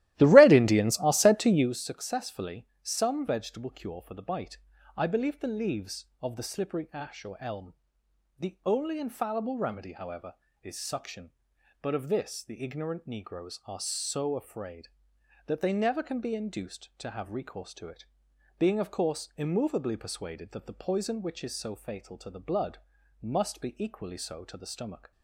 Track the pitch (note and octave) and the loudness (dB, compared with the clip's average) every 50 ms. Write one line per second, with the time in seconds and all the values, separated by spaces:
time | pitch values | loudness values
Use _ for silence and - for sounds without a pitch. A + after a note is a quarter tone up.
0 | _ _ _ - C#3+ C#3+ F#3+ C4+ D4+ C#4 D#3 B2+ A#2 A2 A2 G#2 G#2 A2+ - - | _ _ _ 8 8 12 12 12 12 12 12 10 10 8 6 6 6 4 0 4
1 | - D3+ D3 - - G#3 G#3+ - - A#3+ G3 D3+ C3 B2 B2 - - - C3 - | 2 2 4 8 8 8 8 8 4 4 6 6 4 2 0 -4 -8 -10 -10 -10
2 | - - - B3+ - - - - G2 F2 F2 G#2 - _ _ _ _ - - - | -6 -6 -6 -6 -6 -8 -10 -8 -8 -8 -8 -10 -14 _ _ _ _ -8 -2 0
3 | A3+ A#3+ C#4 D4+ C#4+ - B2+ A2+ - - - A2+ A#2+ B2+ - - - G2+ E2 F2 | 0 0 0 -2 -2 -2 -2 -2 -2 -8 -12 -10 -10 -10 -12 -8 -8 -8 -8 -8
4 | - - F#2 G2 F#2+ - F#3 E3+ - - - - - - - _ - - - - | -12 -12 -14 -10 -4 -4 -4 -4 -4 -10 -14 -20 -20 -20 -20 _ -20 -14 -4 -2
5 | D3+ E3+ F#3 A3+ B3 C#4+ C#4+ - - B3 A3 G#3+ A#3 G3+ C3+ G#2+ F#2+ F#2+ - - | 0 2 2 0 0 0 -4 -4 -4 -4 -2 -2 -2 -2 -2 -2 -4 -8 -12 -12
6 | - _ _ _ - B2+ A#2 A#2+ A#2 - - - F#3+ F#3+ - E3 D#3 - - D3 | -14 _ _ _ -8 -8 -6 -6 -10 -8 -4 -4 -4 -4 -4 -6 -6 -6 -10 -12
7 | D3 D3 - - - G#2 G2 - C3 B2 G#2+ G2 F#2+ F2+ - _ _ _ _ _ | -12 -12 -14 -14 -12 -12 -12 -8 -8 -6 -6 -8 -10 -14 -20 _ _ _ _ _
8 | _ _ _ _ _ _ _ _ - F#3 F#3 _ _ F#3 G#3 B3+ D4+ D#4+ D#4+ D4+ | _ _ _ _ _ _ _ _ -8 -8 -8 _ _ 2 2 2 0 -2 -4 -4
9 | C#4+ A#3+ - - A#3 G#3+ G#3+ A3+ A3 B3 C4 B3 G3 A#2+ G#2 G2+ G2 F#2+ E2+ - | -6 -6 -4 -4 -4 -2 -2 -2 -2 -2 -2 -2 -2 -4 -4 -6 -10 -12 -12 -10
10 | F#2+ F2 F2 E2+ - F2+ - _ _ _ _ _ _ F#2+ F2 - - - - C#3 | -8 -8 -8 -10 -10 -14 -16 _ _ _ _ _ _ -12 -10 -10 -8 -6 -8 -8
11 | - - - - F2+ E2+ _ _ _ _ _ _ _ _ _ _ - C#3 D3 C#3+ | -8 -10 -16 -16 -16 -18 _ _ _ _ _ _ _ _ _ _ -4 -2 -2 -2
12 | C3 C#3+ G#3 G3 - - - - - - A2+ A2 C3 C3 C3 D3+ D#3 D#3+ E3 E3+ | 0 0 0 0 0 -4 -10 -14 -12 -12 -10 -8 -8 -8 -6 -6 -6 -4 -6 -6
13 | E3 C3 A#2+ G#2+ G2 - G2 F2 F2 F2+ - - _ - G2 F#2 - - - - | -8 -8 -10 -10 -10 -10 -12 -10 -10 -12 -14 -14 _ -12 -10 -8 -6 -6 -6 -6
14 | - - - C#3 C#3+ D3 C#3+ B2+ - - - A2+ G2+ F2+ E2+ E2+ - - _ _ | -6 -4 -4 -2 -2 -2 -2 -4 -6 -10 -12 -10 -10 -10 -10 -14 -18 -20 _ _
15 | _ _ _ _ _ _ - - _ - D#3+ D#3 - F3+ G3 G3+ G#3+ A#3 C4 D#4 | _ _ _ _ _ _ -20 -20 _ -4 -2 0 0 0 2 2 2 2 0 0
16 | D4+ - C4 B3 A3+ A#3 A3+ G#3+ G#3+ G#3 - - F#2 - - - - - _ _ | -4 -4 -4 -4 -2 -2 -4 -4 -4 -6 -6 -6 -8 -8 -12 -18 -20 -20 _ _
17 | - B2 - A2 F#2+ F#2+ G#2 B2+ - - - G2+ F2+ - - - F2 E2 E2 - | -12 -10 -8 -8 -8 -6 -6 -8 -8 -8 -10 -12 -12 -12 -14 -14 -12 -14 -14 -16
18 | - _ _ _ _ _ _ _ _ _ _ _ E3+ F#3 G#3 G#3+ G3+ - - - | -20 _ _ _ _ _ _ _ _ _ _ _ 2 2 4 2 -2 -2 -2 0
19 | F3+ D#3 D3 - - - _ - D3 D#3 E3+ G#3 C#4 D#4 - G3 C3 B2 A2+ G#2 | 0 0 0 -4 -10 -14 _ -4 -2 0 2 2 2 2 0 -2 -2 -2 -4 -4
20 | - - - - G2+ E2+ E2 - - - - A2+ - - - - - - F#3+ G3+ | -6 -10 -10 -8 -8 -10 -10 -10 -12 -12 -12 -12 -12 -12 -16 -8 -4 -2 -2 -2
21 | G3 - A3+ A3+ F#3+ E3+ E3 - - B2 - - - A2+ G2+ - - - G#2+ F#2+ | -2 -4 -6 -4 -6 -8 -8 -8 -10 -8 -8 -8 -8 -8 -10 -10 -10 -12 -12 -12
22 | - - F#2 F2 - G2 F#2 F#2 F2+ - E3 G3+ C#3+ E2+ - - _ _ _ _ | -12 -16 -18 -14 -14 -14 -14 -12 -6 -4 -2 -2 -2 -4 -8 -14 _ _ _ _
23 | _ _ _ _ - A2 C3 F#3 G#3 - - - - B2 - - G#3 A3 - - | _ _ _ _ -8 -2 -2 -2 -2 -2 -6 -8 -10 -10 -6 -6 -8 -8 -8 -12
24 | G#2 F2+ F2+ F2 - - - E2 F#2 - - F2 F#2 - - - B2 G#2+ E2+ - | -12 -12 -10 -10 -10 -12 -12 -14 -14 -16 -16 -14 -14 -14 -12 -10 -10 -10 -10 -14
25 | - - _ _ | -18 -20 _ _